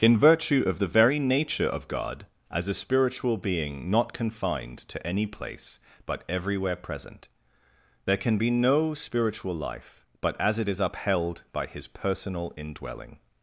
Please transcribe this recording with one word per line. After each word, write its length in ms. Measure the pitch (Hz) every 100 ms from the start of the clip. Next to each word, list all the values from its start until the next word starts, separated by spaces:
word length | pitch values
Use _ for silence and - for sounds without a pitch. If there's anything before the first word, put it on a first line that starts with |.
In 160 | 113 113
virtue 460 | 147 160 - 139
of 160 | 104 87
the 80 | 95
very 320 | 110 117 147
nature 480 | 131 131 - - 85
of 220 | 76 -
God, 360 | 64 55 69 - _ _
as 200 | 85 90
a 40 |
Spiritual 600 | 95 - 131 131 - 123
Being 560 | 110 95 87 73 69 82
not 220 | 107 120
confined 680 | - 113 - 95 71 58 60 -
to 180 | -
any 220 | - 95 104
place, 540 | - 57 55 - - _ -
but 180 | - 71 -
everywhere 480 | 90 90 101 95 87
present, 500 | - 73 - - - _ _ _ _ _ _ _
there 100 | -
can 220 | 98 123 107
be 120 | 117
no 440 | 120 123 143 160
spiritual 600 | 151 - 120 113 - 95
life 500 | 82 69 58 - - _ _
but 180 | 85 -
as 180 | 101 110
it 120 | 101
is 100 | 92
upheld 640 | 92 - - 95 85 85 _
by 160 | 76 67
His 220 | - -
personal 640 | - 98 92 101 90 87
indwelling. 640 | - 78 71 64 57 55 64 _ _